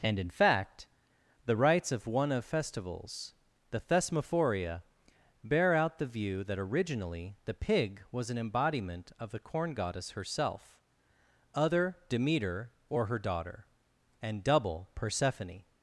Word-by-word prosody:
And 110 -2 +2
in 90 -2 -3
fact 95 +2 +4 0.6
the 115 - +3
rites 155 +7 +5
of 120 -4 -3
one 135 +5 +2
of 125 -3 0
festivals, 115 - -5 0.4
the - - -2
Thesmophoria, 150 - +1 0.6
bear 170 +4 +5
out 160 0 +3
the 150 - -2
view 105 -6 -4
that 100 0 -4
originally 100 - -2
the 110 - -4
pig 110 - +1
was 125 0 -4
an 125 - -3
embodiment 115 - -1
of 115 -3 -9
the 110 - -7
corn 160 +8 -3
goddess 90 -6 -5
herself, - - -4 0.8
other 175 +4 +3
Demeter 120 - 0 0.2
or 120 -3 +1
her 120 +1 -1
daughter 90 -4 -5 0.6
and 105 -2 -5
double 100 - +3
Persephone. 105 -5 -1
115 Hz, 135 wpm, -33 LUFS, 95-155 Hz, 0.8 s, rites